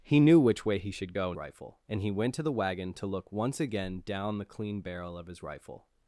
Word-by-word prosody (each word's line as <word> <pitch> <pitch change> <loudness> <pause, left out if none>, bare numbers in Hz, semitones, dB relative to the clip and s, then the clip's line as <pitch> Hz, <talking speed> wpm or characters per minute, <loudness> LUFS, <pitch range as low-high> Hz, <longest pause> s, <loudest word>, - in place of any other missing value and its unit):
He 145 - +5
knew 160 +3 +11
which 115 -7 +4
way 105 -2 +1
he 100 +2 -7
should 95 -2 -8
go 90 -2 -2
rifle, - - -13
and 105 -2 -4
he 105 - -1
went 110 +6 -1
to 160 - -4
the 155 -1 0
wagon 95 -5 -2
to 100 - -8
look 95 -2 -6
once 120 +9 -2
again 95 - -3
down 105 +1 -4
the 100 - -6
clean 105 0 -7
barrel 90 -1 -9
of 85 -1 -13
his 90 -1 -16
rifle. - - -13
100 Hz, 245 wpm, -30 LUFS, 95-110 Hz, -, knew